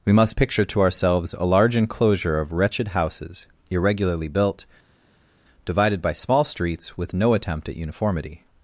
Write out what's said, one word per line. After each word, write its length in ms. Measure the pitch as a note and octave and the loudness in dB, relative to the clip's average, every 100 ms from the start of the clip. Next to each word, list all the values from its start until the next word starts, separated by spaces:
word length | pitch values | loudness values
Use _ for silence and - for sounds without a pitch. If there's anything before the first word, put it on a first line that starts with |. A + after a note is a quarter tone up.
We 100 | - | 4
must 240 | G#2+ A2+ - | 4 4 2
picture 280 | C3+ - | 0 0
to 160 | G2 G#2 | 0 2
ourselves 540 | F#2+ - F#2 F2+ E2+ - | 2 4 2 2 -2 -4
a 60 | |
large 320 | F2+ F#2 A#2 A#2 | 2 4 4 2
enclosure 640 | A2 - A2 G2 F2 D#2 | -2 2 2 2 0 -2
of 140 | D2+ | -2
wretched 340 | E2 G2+ - G#2+ | 0 0 0 -4
houses, 580 | F#2 D#2+ - E2 - - _ _ | -2 -2 -4 -12 -14 -16 _ _
irregularly 600 | F#2 F#2+ G2+ F#2+ E2+ D#2+ | 0 0 2 0 -2 -2
built, 340 | F#2+ G2+ - - _ _ _ _ _ _ _ _ _ | 0 0 -2 -18 _ _ _ _ _ _ _ _ _
divided 380 | - F2 G#2 G2 | -2 2 2 2
by 120 | E2 | -2
small 300 | D2+ - C3+ | -4 0 0
streets 540 | D3 - E2+ E2 - - | 0 -2 -4 -4 -8 -8
with 160 | F2 | -6
no 220 | F2+ A2+ | 0 2
attempt 340 | G#2+ - D#2 - | 2 -2 -6 -8
at 80 | D2 | -8
uniformity. 680 | D#2 - G#2+ E2+ D2 D#2 _ _ | -10 -4 -2 -2 -6 -14 _ _